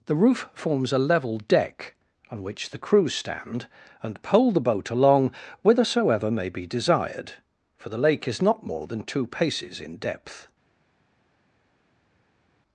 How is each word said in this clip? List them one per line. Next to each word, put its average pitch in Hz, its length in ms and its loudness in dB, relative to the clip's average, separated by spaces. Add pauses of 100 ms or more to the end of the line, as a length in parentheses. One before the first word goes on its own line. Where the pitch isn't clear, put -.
The 156 100 0
roof 220 380 2
forms 139 380 0
a 135 60 2
level 131 400 2
deck, - 560 0 (380)
on 107 100 -8
which 98 300 -10
the 120 80 -12
crew 190 320 2
stand, - 580 -8 (340)
and 110 200 -8
pole 247 280 4
the 196 100 2
boat 110 300 0
along 135 420 4 (300)
whithersoever 196 680 2
may 101 180 -2
be 90 180 -8
desired, 120 680 -2 (420)
for - 140 -14
the 110 80 -6
lake 147 280 2
is 117 160 -4
not 208 240 0
more 80 200 -6
than 110 180 -8
two 131 220 -4
paces - 520 -6
in 80 200 -14
depth. - 520 -10 (2250)